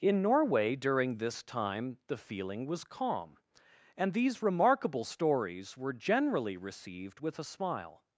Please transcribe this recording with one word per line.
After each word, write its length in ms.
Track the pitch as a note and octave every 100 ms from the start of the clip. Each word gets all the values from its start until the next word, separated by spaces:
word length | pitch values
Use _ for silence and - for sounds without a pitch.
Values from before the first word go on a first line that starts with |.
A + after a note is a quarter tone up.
In 220 | G3 G3+
Norway 520 | G3 C#4 D4 A#2+ G#2+
during 420 | C3+ C3+ C3+ B2+ A2
this 260 | A#2 A2+
time 560 | - A#2+ G#2 G2+ B2+ A#2 _
the 100 | B2
feeling 480 | - G2 F#2+ G#2
was 180 | C3+ E3+
calm, 540 | - - B3+ B2+ E2 D2 _ _ _ - _
and 180 | - F#3+
these 280 | F#3+ B3+ A#3
remarkable 640 | G#3+ F3+ G#3+ C4 G#3 C3+
stories 720 | A2 - D#3+ C#3 G2 F2+ G2 B2+
were 160 | C3+
generally 640 | B2 - A#3 D4 F3+ G#2+ F#2
received 640 | F#2+ - - F2+ F#2+ -
with 180 | D#3 D3+
a 60 |
smile. 600 | D3+ - F#3 B2+ E2+ D#2+ _